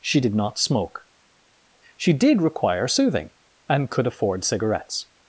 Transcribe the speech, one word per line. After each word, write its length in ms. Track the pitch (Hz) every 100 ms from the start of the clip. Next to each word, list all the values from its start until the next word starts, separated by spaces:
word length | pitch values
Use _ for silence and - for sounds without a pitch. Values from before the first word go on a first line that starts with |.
She 180 | - 147
did 160 | 123
not 240 | 107 104 -
smoke. 480 | - 127 85 - _ _ _ _ _ _ _ _ _ -
She 180 | 185
did 260 | 143 269 247
require 480 | 160 - 101 90 123
soothing, 420 | - 269 117 78 _ _ _ -
and 220 | 143 135
could 160 | - 123
afford 360 | - 104 92
cigarettes. 640 | - 104 110 98 - - - _